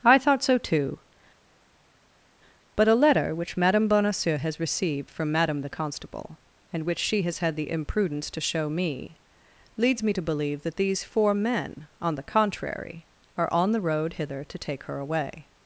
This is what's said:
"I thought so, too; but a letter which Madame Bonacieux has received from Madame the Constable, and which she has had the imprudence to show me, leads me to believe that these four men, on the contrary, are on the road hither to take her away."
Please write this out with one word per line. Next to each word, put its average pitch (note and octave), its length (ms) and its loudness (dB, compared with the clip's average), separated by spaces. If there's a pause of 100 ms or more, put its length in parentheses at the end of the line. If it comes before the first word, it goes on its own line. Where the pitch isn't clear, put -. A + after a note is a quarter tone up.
"I B3 140 8
thought C4+ 260 2
so, B3+ 140 4
too; C#3+ 420 0 (1800)
but G#3+ 120 6
a A3 60 6
letter A#3 400 4
which E3+ 240 -6
Madame G3+ 300 4
Bonacieux G3+ 500 2
has D3+ 220 -4
received D#3 500 -2
from D3+ 220 -4
Madame D#3 300 0
the C#3 80 -6
Constable, - 680 -8 (340)
and E3 120 -4
which E3+ 160 -2
she G#3 240 0
has E3+ 160 -4
had D#3+ 160 0
the D#3 140 -4
imprudence D#3 600 -2
to - 100 -8
show D3+ 300 -2
me, D#3 500 -4 (560)
leads A#3 280 2
me G#3 100 2
to F#3 80 0
believe D3 400 -2
that E3 140 -6
these G3 280 0
four G#3 300 2
men, G3+ 540 -2 (120)
on E3+ 140 -2
the - 100 -6
contrary, - 840 -2 (300)
are F3 160 0
on F#3 200 2
the A3+ 100 0
road D#3+ 320 0
hither C#3+ 320 -6
to - 160 -10
take - 260 -6
her C#3+ 120 -6
away." D3 500 -4 (180)